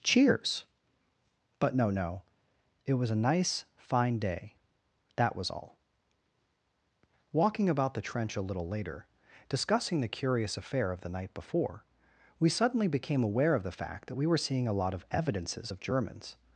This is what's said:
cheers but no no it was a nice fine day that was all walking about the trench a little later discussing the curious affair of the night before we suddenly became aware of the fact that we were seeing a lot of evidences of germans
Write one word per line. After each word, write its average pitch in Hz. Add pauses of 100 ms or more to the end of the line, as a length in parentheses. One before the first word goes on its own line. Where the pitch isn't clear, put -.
cheers - (920)
but 127
no 120
no 92 (640)
it 135
was 123
a 110
nice 143 (120)
fine 123
day 104 (600)
that 117
was 95
all - (1600)
walking 202
about 135
the 104
trench 113
a 104
little 92
later 87 (420)
discussing 185
the 117
curious 120
affair 98
of 87
the 87
night 92
before - (560)
we 165
suddenly 220
became 139
aware 123
of 101
the 90
fact 82
that 127
we 139
were 165
seeing 127
a 107
lot 95
of 90
evidences 104
of 92
germans 120 (200)